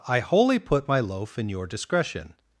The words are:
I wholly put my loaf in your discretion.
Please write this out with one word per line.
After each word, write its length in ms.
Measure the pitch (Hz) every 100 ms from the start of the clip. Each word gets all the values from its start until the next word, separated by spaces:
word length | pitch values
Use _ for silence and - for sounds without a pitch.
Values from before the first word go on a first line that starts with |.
| -
I 120 | 123
wholly 400 | - 185 254 254
put 280 | - 143 139
my 120 | 135
loaf 380 | 104 95 107 -
in 120 | 107
your 180 | 95 92
discretion. 680 | 90 - 180 - 98 78 - _ _